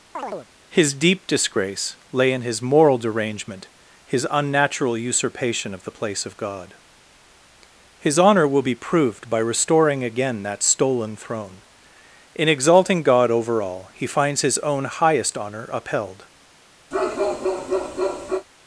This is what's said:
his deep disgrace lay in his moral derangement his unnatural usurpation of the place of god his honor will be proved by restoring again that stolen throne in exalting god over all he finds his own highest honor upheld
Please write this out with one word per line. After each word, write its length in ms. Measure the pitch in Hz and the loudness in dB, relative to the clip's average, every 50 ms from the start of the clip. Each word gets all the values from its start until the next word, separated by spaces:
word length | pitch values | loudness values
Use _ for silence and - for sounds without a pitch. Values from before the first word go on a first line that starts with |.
| _ _ _ 330 - 403 359 165 123 _ _ _ _ _ | _ _ _ -10 -10 -8 -10 -10 -12 _ _ _ _ _
his 240 | - 196 160 143 139 | 2 2 2 2 0
deep 320 | 135 151 175 190 185 _ | 2 2 2 2 2 _
disgrace 720 | - 151 - - - - 113 95 98 98 - - - - _ - _ | -2 -2 0 0 -2 -2 -2 -2 -2 -6 -8 -8 -10 -10 _ -20 _
lay 200 | - 127 131 131 | -2 0 2 2
in 100 | 127 127 | 0 -2
his 200 | 117 123 113 107 | -4 -6 -6 -4
moral 340 | 123 127 139 151 160 147 131 | -2 4 6 6 6 6 4
derangement 720 | 120 113 113 107 113 107 110 107 101 - - 98 95 90 - _ _ _ _ _ _ _ | 2 0 -2 -2 -2 -4 -4 -6 -10 -12 -12 -14 -16 -16 -20 _ _ _ _ _ _ _
his 200 | - - 123 156 - | -4 -2 -2 -2 0
unnatural 680 | 147 147 143 143 139 143 143 139 - - 147 123 117 | -2 -2 0 2 2 2 2 2 0 -2 -2 -2 -2
usurpation 800 | 113 117 123 117 - - 123 - - 135 120 110 - - 110 95 | -2 -4 -2 -2 -2 -2 -2 -4 -2 -4 -2 -2 -4 -6 -8 -12
of 80 | 92 | -10
the 80 | - - | -12 -14
place 360 | - - 120 107 98 - - | -10 -8 -8 -6 -6 -8 -8
of 100 | 104 95 | -10 -10
god 400 | - 113 101 98 98 90 92 - - _ _ _ _ _ _ _ _ _ _ _ _ _ _ _ _ - _ _ _ _ _ _ _ | -8 -8 -8 -8 -10 -14 -18 -20 -20 _ _ _ _ _ _ _ _ _ _ _ _ _ _ _ _ -20 _ _ _ _ _ _ _
his 220 | - 160 139 165 | -2 0 4 6
honor 260 | 180 202 214 190 151 | 6 6 6 6 4
will 160 | 143 139 139 | 4 2 2
be 140 | 123 131 120 | 2 0 -4
proved 520 | - - - - 170 147 120 98 - - 117 | -4 -4 0 2 2 2 2 0 -6 -6 -4
by 120 | 113 113 | -2 0
restoring 640 | 113 113 113 - - - 165 160 160 151 143 135 127 | 0 0 0 -2 0 4 4 4 4 4 2 -2 -4
again 400 | 117 110 120 131 135 120 107 98 | -4 -2 -2 -2 -2 -4 -4 -6
that 180 | 104 101 - | -8 -6 -2
stolen 540 | - - - - 143 135 131 120 110 107 107 | 0 0 2 2 2 0 0 -2 -2 -6 -10
throne 480 | - - - 117 113 104 95 95 95 _ _ _ _ _ _ _ - - - - - - _ _ | -14 -12 -10 -10 -10 -10 -12 -16 -20 _ _ _ _ _ _ _ -20 -20 -20 -20 -20 -20 _ _
in 120 | - 160 156 | 0 2 2
exalting 540 | 156 131 127 156 170 185 185 - 196 170 | 2 2 4 6 6 6 6 4 0 2
god 300 | 147 143 127 123 123 117 | 4 4 4 6 4 4
over 280 | 117 117 113 117 117 110 | 2 0 0 0 -2 -2
all 300 | 101 92 92 92 92 - - | -2 -4 -8 -10 -14 -18 -10
he 120 | - 135 | -8 -8
finds 360 | 120 - 151 143 143 143 - | -4 0 0 0 0 -2 0
his 160 | - 139 120 - | 0 0 -2 0
own 240 | - 151 143 139 135 | -2 -2 -2 -2 -4
highest 520 | 127 - - 170 160 160 123 104 - - | -6 -2 2 2 2 2 2 0 -2 -6
honor 320 | 127 107 104 101 110 117 - | -6 -10 -8 -10 -12 -10 -8
upheld 540 | 135 117 - - - 127 107 92 95 98 - - _ _ _ _ _ _ _ _ _ _ _ _ - - - - - - 202 - - - - 185 185 - - - 185 185 - - - - - 392 - - - - 370 381 - _ _ _ _ | -8 -8 -6 -4 -4 -4 -4 -6 -12 -18 -20 -20 _ _ _ _ _ _ _ _ _ _ _ _ -4 -4 -4 -4 -2 -2 -2 -2 -4 -2 -4 -4 -4 -4 -4 -4 -4 -4 -4 -6 -6 -4 -4 -4 -4 -8 -8 -6 -6 -6 -6 _ _ _ _